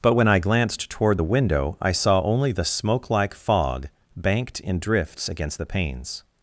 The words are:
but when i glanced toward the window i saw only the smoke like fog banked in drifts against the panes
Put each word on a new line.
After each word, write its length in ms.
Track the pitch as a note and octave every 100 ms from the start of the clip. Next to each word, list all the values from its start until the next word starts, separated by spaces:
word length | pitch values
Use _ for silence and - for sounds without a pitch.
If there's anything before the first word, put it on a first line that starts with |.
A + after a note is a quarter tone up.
but 140 | A#2+
when 120 | A#2 A2
i 120 | G2
glanced 500 | F2 A#2 A#2 - -
toward 300 | - G#2+
the 80 | G2+
window 540 | F2+ B2+ A#2 D2 C#2 -
i 120 | F#2+
saw 280 | F#2 A2 F#2+
only 320 | E2 A#2+ C#3
the 120 | G2
smoke 440 | F2 - G#2+ A#2+ -
like 240 | A2 G2+
fog 560 | - - G2+ C#2+ B1+ C2+ _ _
banked 460 | - F#2 G#2+ B2+ -
in 180 | - F2+
drifts 500 | G2+ A2 D#2 - -
against 320 | E2 D2+ -
the 80 | D#2+
panes 580 | G2 D#2+ B1+ B1 - _ _